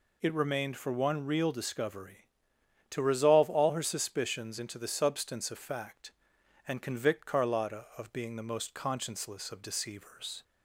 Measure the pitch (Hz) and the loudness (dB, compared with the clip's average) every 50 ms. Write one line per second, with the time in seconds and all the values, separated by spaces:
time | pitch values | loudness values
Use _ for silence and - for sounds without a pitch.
0 | _ _ _ _ - 160 160 156 147 143 143 139 139 139 127 - - 139 123 120 | _ _ _ _ -2 0 2 2 0 2 2 0 0 -2 -6 -6 -4 -2 0 2
1 | 131 143 156 151 139 139 151 160 165 160 139 120 107 - - - 117 104 98 98 | 2 2 2 0 -2 -2 0 2 2 0 0 -2 -6 -6 -4 -4 -4 -4 -6 -10
2 | 95 95 98 - _ _ _ _ _ _ _ _ _ _ _ _ _ _ - - | -14 -14 -18 -20 _ _ _ _ _ _ _ _ _ _ _ _ _ _ -4 2
3 | 135 135 135 127 143 151 151 156 147 156 165 156 147 160 147 165 151 - - 143 | 4 4 4 8 8 10 10 10 8 6 4 4 4 4 2 0 -2 -2 -2 -2
4 | - - _ 151 123 - - 123 113 110 110 117 120 120 - 120 117 113 - - | -4 -2 _ -4 -2 -2 -4 -6 -8 -10 -10 -10 -10 -10 -8 -8 -6 -6 0 2
5 | 147 143 143 - - - 127 113 - - 113 - - - 143 123 107 107 - _ | 2 2 2 0 -6 -6 -6 -6 -6 -6 -8 -10 -8 -8 -8 -8 -8 -12 -18 _
6 | - - _ _ _ _ _ _ _ _ _ _ _ - 131 127 - 135 127 117 | -20 -20 _ _ _ _ _ _ _ _ _ _ _ -6 -6 -6 -4 -6 -6 4
7 | 120 147 156 - - - - 139 127 120 120 113 110 104 107 107 - - - - | 4 4 4 4 -4 0 2 2 4 4 2 2 0 -2 -4 -10 -14 -14 -14 -14
8 | 113 - - 131 117 113 117 113 110 113 117 110 - - _ - - 139 131 120 | -14 -10 -8 -8 -8 -6 -8 -8 -6 -6 -6 -6 -6 -8 _ -4 -4 -2 -2 -2
9 | - - 107 - - - 101 95 - - - 95 104 104 - - - 113 104 101 | -6 -8 -8 -8 -8 -10 -10 -12 -10 -12 -12 -12 -10 -6 -6 -6 -6 -6 -10 -14
10 | - - - - - - - - - _ _ _ | -16 -20 -16 -12 -10 -10 -10 -12 -16 _ _ _